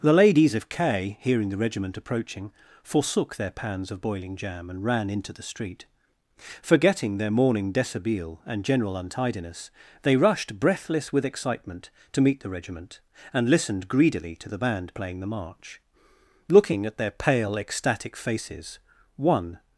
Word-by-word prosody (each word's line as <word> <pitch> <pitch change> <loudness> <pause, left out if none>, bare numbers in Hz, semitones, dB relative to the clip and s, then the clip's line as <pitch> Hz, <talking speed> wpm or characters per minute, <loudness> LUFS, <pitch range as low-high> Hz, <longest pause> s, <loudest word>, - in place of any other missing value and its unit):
The 150 0 +7
ladies 165 - +8
of 110 - -4
K, 100 - -1
hearing 120 -6 +1
the 100 - -5
regiment 100 -3 -3
approaching, 110 -3 -6 0.3
forsook - - 0
their - - -5
pans 95 -3 -7
of 100 -2 -9
boiling 95 -3 -6
jam 90 -3 -9
and 95 +3 -9
ran 115 -4 0
into 100 -2 -6
the - - -17
street. - - -9 0.8
Forgetting 165 - +4
their 105 0 -2
morning 110 -5 +2
deshabille 110 -9 -3
and 105 -4 -5
general 110 -5 +1
untidiness, 90 -2 -6 0.3
they 135 -2 +5
rushed 145 - +3
breathless 160 - 0
with 140 -1 +1
excitement 115 -9 -6 0.2
to 140 - +2
meet 135 -2 +3
the - - -6
regiment, 90 -1 -11 0.3
and 120 0 +1
listened 105 - +2
greedily 130 - +2
to 90 - -15
the 105 - -8
band 100 -9 -3
playing 90 -4 -8
the 95 - -8
march. 105 -6 -10 0.7
Looking 165 - +7
at 110 0 -6
their 105 -2 -2
pale, 110 -3 +1
ecstatic 100 0 -2
faces, - - -7 0.4
one 85 0 +1
105 Hz, 155 wpm, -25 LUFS, 95-130 Hz, 0.8 s, ladies